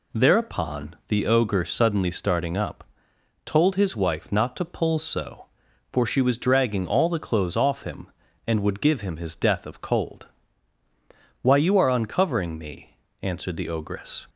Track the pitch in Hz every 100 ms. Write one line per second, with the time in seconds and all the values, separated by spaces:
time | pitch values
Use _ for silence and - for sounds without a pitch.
0 | _ 110 131 202 226 - 78 73 76 -
1 | _ 107 87 117 110 98 85 - 113 101
2 | 90 - 104 87 82 90 98 - - _
3 | _ _ _ _ - 151 180 185 202 110
4 | 90 78 - 104 123 - 170 - 165 160
5 | - - - - - _ _ _ _ 127
6 | 117 139 127 117 127 131 123 98 92 113
7 | 170 165 - 110 92 113 135 135 87 76
8 | 85 _ _ _ - 110 101 101 147 139
9 | 95 78 82 - 110 92 - - - 117
10 | 85 - - _ _ _ _ _ _ _
11 | _ - _ _ 123 143 165 202 139 123
12 | 110 - 185 120 87 80 78 71 - _
13 | _ _ 95 87 - 85 82 82 78 90
14 | - - -